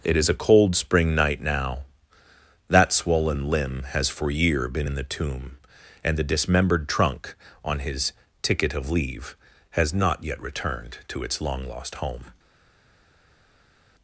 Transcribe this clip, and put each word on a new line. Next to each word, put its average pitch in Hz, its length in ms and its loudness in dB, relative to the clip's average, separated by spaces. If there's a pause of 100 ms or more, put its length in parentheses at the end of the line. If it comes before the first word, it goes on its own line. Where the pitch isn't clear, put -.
It 82 140 2
is 78 120 2
a 90 40 2
cold 104 420 6
spring 82 380 2
night 73 280 0
now; 67 440 -4 (840)
that 92 220 6
swollen 78 580 0
limb 65 400 -2
has 69 200 -2
for 73 220 -4
year 73 360 2
been 71 200 -4
in 69 100 -4
the 67 80 -6
tomb, 67 540 -6 (460)
and 80 140 0
the 76 60 0
dismembered 85 640 2
trunk, - 480 0 (280)
on 73 160 -2
his 69 340 -4 (280)
"Ticket - 320 0
of 69 160 -4
Leave," 67 460 -2 (360)
has 80 220 0
not 92 300 0
yet 76 160 -6
returned 60 600 -8 (100)
to - 140 -6
its - 180 -6
long 65 260 -4
lost 60 280 -10
home. 62 380 -8 (1700)